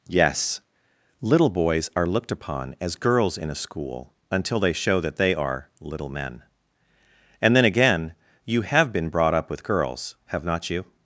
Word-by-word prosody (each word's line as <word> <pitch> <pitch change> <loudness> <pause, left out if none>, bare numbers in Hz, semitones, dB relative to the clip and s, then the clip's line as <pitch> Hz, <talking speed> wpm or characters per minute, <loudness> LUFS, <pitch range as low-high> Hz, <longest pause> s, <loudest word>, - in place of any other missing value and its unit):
"Yes. - - +2 0.6
Little 155 +6 +5
boys 80 -3 0
are 90 -1 +1
looked 90 - -2
upon 65 -1 -7
as 90 -2 -4
girls 115 -4 +2
in 80 -2 -7
a 75 - -7
school 65 -2 -9 0.2
until 95 +5 -1
they 95 -4 +2
show 95 +3 +1
that 80 -2 -5
they 95 -1 +4
are 70 -4 -4
little 75 -1 -9
men. 65 -3 -8 1.0
And 110 +2 +6
then 130 -1 +8
again, 100 -8 +4 0.3
you 115 +1 0
have 145 +6 +4
been 80 -5 -2
brought 80 +1 +2
up 80 - 0
with - - -8
girls, 65 0 -3
have - - -5
not 85 0 -3
you?" 90 +1 -4
85 Hz, 175 wpm, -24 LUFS, 75-105 Hz, 1.0 s, then